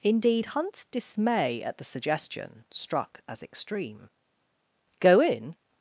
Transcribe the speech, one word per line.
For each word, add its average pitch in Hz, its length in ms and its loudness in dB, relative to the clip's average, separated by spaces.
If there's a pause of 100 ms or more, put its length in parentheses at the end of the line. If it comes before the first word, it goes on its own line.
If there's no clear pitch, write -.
Indeed, 226 440 2
Hunt's 349 380 -6
dismay 208 760 -2
at - 140 -8
the - 60 -16
suggestion 113 880 -6
struck - 560 -6
as 117 160 -12
extreme. 117 640 -10 (880)
"Go 185 220 8
in? 147 340 0 (260)